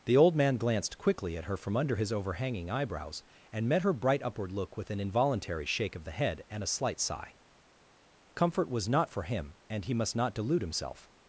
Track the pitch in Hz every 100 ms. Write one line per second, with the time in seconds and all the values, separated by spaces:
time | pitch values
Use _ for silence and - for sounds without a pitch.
0 | - 127 170 156 139 123 117 110 - -
1 | - 190 92 82 85 98 - 107 147 107
2 | 104 107 95 85 131 110 85 120 139 80
3 | 76 - - - - 110 113 165 196 135
4 | 131 139 127 113 95 98 92 - 101 101
5 | 98 107 143 117 - 82 73 - 101 85
6 | 80 78 135 80 - 107 98 - 127 -
7 | - - - - _ _ _ _ _ _
8 | _ _ _ - 170 190 165 120 98 139
9 | 165 - 82 110 73 - _ 110 90 117
10 | 107 120 120 - 110 165 90 - 65 -
11 | - _